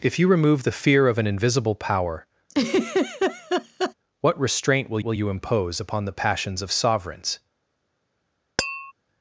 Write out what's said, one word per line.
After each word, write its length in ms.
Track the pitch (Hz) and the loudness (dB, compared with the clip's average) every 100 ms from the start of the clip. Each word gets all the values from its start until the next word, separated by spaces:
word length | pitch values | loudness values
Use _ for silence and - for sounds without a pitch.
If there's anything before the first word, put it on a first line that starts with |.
"If 160 | 131 - | 0 2
you 100 | 180 | 4
remove 360 | 180 151 147 | 6 6 4
the 80 | 120 | 0
fear 360 | - 147 139 131 | 0 4 6 4
of 120 | 113 | 2
an 80 | 107 | 0
invisible 480 | 101 117 123 110 | 0 2 2 0
power, 500 | 104 - 98 87 82 _ _ _ 285 233 370 415 571 - 622 370 - 622 359 - _ 370 _ _ _ | -4 -2 -2 -2 -6 _ _ _ -2 0 0 0 -2 -2 -2 -2 -4 -6 -6 -6 _ -6 _ _ _
what 160 | 147 165 | -2 0
restraint 500 | 131 - - 135 113 | -2 0 0 0 0
will 100 | 110 | -4
will 100 | 113 | -2
you 160 | 107 104 | -2 -2
impose 520 | 95 - 113 87 85 | -4 0 0 0 -6
upon 240 | 101 107 | -4 -4
the 100 | 101 | -4
passions 460 | - 110 95 104 92 | -2 -2 -2 -4 -6
of 100 | 95 | -4
sovereigns?" 720 | - 120 110 90 76 - - _ _ _ _ _ _ _ _ _ _ _ - 1077 1077 1077 _ _ _ | 0 0 0 -4 -10 -8 -10 _ _ _ _ _ _ _ _ _ _ _ -8 -6 -12 -16 _ _ _